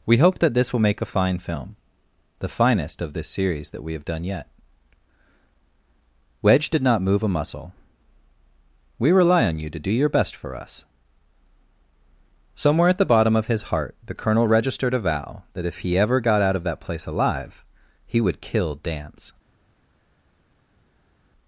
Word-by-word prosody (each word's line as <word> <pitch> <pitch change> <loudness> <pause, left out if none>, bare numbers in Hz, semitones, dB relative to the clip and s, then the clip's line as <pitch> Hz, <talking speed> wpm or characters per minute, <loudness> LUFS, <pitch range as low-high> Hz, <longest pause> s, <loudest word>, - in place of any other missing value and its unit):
"We 115 +1 +5
hope 180 +7 +5
that 165 -6 +3
this 125 0 +3
will 120 - +1
make 105 -2 +2
a - - -6
fine 95 -1 +1
film, 85 -7 -8 0.6
the - - -4
finest 100 - +1
of 80 -4 -5
this 80 0 -3
series 90 -7 0
that - - -12
we 80 +1 -6
have 75 -2 -9
done 80 0 -5
yet." 95 -1 -6 1.9
Wedge 130 +9 +5
did 160 -3 +1
not 120 -7 +3
move 100 +2 +2
a 110 - 0
muscle. 90 -7 -3 1.2
"We 140 +8 +3
rely 180 -1 +6
on 80 -3 -2
you 75 0 -7
to 80 - -9
do 95 +6 -3
your 135 +7 +2
best - - +1
for - - -10
us." - - -8 1.7
Somewhere 165 +4 +4
at 180 - +2
the 195 -8 +2
bottom 110 -1 +5
of 110 -1 +1
his 110 -2 0
heart - - -4
the - - -10
Colonel 115 +1 +2
registered 125 +3 +2
a - - +1
vow 85 +1 -4
that 90 -1 -6
if 85 - -5
he 90 0 0
ever 120 +6 +3
got 110 -4 +2
out 95 -1 +2
of 90 - -4
that 85 -3 -4
place 80 -1 -6
alive - - -3 0.4
he 115 - +1
would 95 -7 -1
kill 75 - -2
Dance. 75 0 -7
105 Hz, 170 wpm, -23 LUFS, 85-125 Hz, 1.9 s, rely